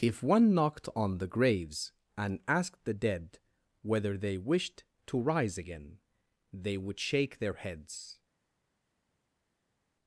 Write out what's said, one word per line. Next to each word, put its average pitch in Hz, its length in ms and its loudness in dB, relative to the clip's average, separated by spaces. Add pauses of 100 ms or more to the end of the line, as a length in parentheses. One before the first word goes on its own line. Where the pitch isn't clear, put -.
If 117 220 0
one 208 320 6
knocked 151 400 2
on 98 240 0
the 92 80 -6
graves, 92 640 2 (260)
and 101 300 -2
asked 175 380 0
the 113 80 -2
dead 101 440 -2 (460)
whether 104 340 0
they 98 180 -2
wished 131 480 -2 (220)
to 135 140 -2
rise 120 400 0
again, 85 400 -12 (520)
they 98 240 -4
would 98 240 -6
shake 139 380 0
their 101 160 -2
heads. - 640 -12 (1900)